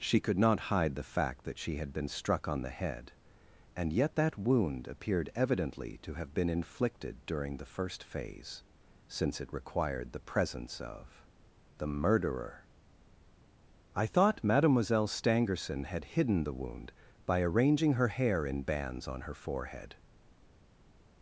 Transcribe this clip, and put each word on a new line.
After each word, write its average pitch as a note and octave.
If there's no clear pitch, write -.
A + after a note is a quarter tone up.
She -
could F#2+
not A2
hide E2
the C#2+
fact C2+
that C#2
she D#2+
had D2
been D2
struck -
on C#2+
the C2
head, C2
and E2
yet B2+
that D#3+
wound G2
appeared F2+
evidently D#2
to -
have D2+
been F2
inflicted E2+
during C#2+
the D2
first -
phase, A1
since -
it C2+
required C2
the C#2
presence C2+
of A1
the D2+
murderer! D2
I G#2+
thought G3+
Mademoiselle A2+
Stangerson G2
had -
hidden G#2+
the D2
wound B1
by F2+
arranging C#3
her B2
hair G#2
in C#2
bands C2+
on C2
her D2+
forehead. C2